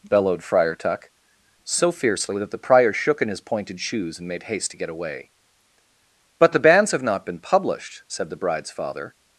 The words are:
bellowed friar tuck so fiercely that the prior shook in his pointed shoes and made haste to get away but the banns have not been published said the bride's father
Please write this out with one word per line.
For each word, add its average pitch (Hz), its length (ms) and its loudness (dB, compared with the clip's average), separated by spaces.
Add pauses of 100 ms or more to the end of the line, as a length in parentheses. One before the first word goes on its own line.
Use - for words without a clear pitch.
bellowed 95 400 2
friar 85 320 2
tuck - 360 -6 (520)
so - 280 0
fiercely 101 480 -2
that 101 120 -6
the - 60 -8
prior 127 340 6
shook - 300 -2
in 117 80 0
his 95 120 -6
pointed 101 380 -6
shoes 87 400 -6
and 87 80 -10
made 87 160 -8
haste 101 280 -6
to - 80 -14
get 85 120 -6
away 80 420 -10 (1040)
but 165 140 6
the 156 80 2
banns 180 320 6
have 139 100 -2
not 104 240 -2
been 87 140 -8
published - 680 -2
said 87 220 -8
the 85 60 -10
bride's 80 360 -4
father 73 420 -10 (240)